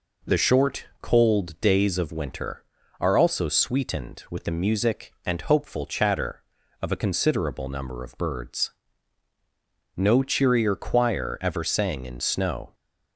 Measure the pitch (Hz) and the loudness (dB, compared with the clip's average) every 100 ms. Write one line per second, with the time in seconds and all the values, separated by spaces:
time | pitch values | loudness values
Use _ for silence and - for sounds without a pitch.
0 | _ _ - 90 - 127 139 - - _ | _ _ -2 0 4 4 2 -4 -16 _
1 | - 120 117 104 85 80 107 95 101 90 | 2 4 6 2 0 0 2 4 2 0
2 | 82 80 69 - 55 - _ _ _ _ | -2 -4 -6 -6 -8 -10 _ _ _ _
3 | 92 104 165 - 80 - - 131 135 73 | 2 4 2 2 0 0 0 -2 -2 -4
4 | 58 53 - 87 - 82 95 107 117 - | -6 -12 -8 -6 -4 0 0 2 0 -2
5 | - _ - 85 - 151 - 78 71 - | -10 _ -6 -4 0 0 0 -8 -8 -2
6 | 104 87 62 - _ _ _ _ 85 92 | 0 0 -4 -8 _ _ _ _ -4 -2
7 | 107 87 151 127 78 65 67 69 65 62 | -2 0 0 2 -2 -2 -6 -6 -6 -8
8 | 62 - 85 65 60 - - _ _ _ | -10 -4 -4 -4 -8 -6 -8 _ _ _
9 | _ _ _ _ _ _ _ _ _ - | _ _ _ _ _ _ _ _ _ 0
10 | 98 123 135 - 135 123 110 98 - 120 | 4 4 2 2 2 4 2 0 0 2
11 | 120 80 60 62 90 85 78 - 98 69 | 2 0 -4 -2 -4 -2 -4 -2 -2 -4
12 | 64 62 - - 95 58 53 _ _ _ | -6 -6 -4 0 0 -2 -8 _ _ _
13 | _ | _